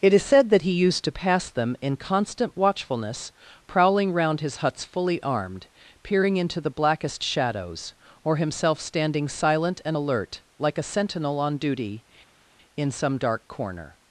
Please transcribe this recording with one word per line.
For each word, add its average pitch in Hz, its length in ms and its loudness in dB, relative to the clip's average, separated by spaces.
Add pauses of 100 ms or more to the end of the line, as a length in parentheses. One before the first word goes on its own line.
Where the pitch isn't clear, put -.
It 196 120 6
is 202 100 6
said 277 260 6
that 196 140 6
he 185 80 2
used 180 320 4
to 156 80 -2
pass 180 400 0
them 120 320 -2
in 135 160 -2
constant - 580 -2
watchfulness, 123 800 -2 (340)
prowling 190 460 2
round 156 260 0
his 147 180 -6
huts - 280 -2
fully 180 360 -2
armed, 95 460 -4 (360)
peering 196 340 2
into 175 240 -2
the 147 80 -2
blackest 151 520 0
shadows, 104 720 -4 (300)
or 156 140 0
himself 156 420 0
standing 151 480 -2
silent 160 560 0
and 160 140 -2
alert, 143 480 -2 (160)
like 151 180 -2
a 156 60 -4
sentinel 160 560 -4
on 147 180 -2
duty, 123 480 -6 (720)
in 147 120 0
some 135 280 -2
dark 113 280 -2
corner. 90 520 -12 (140)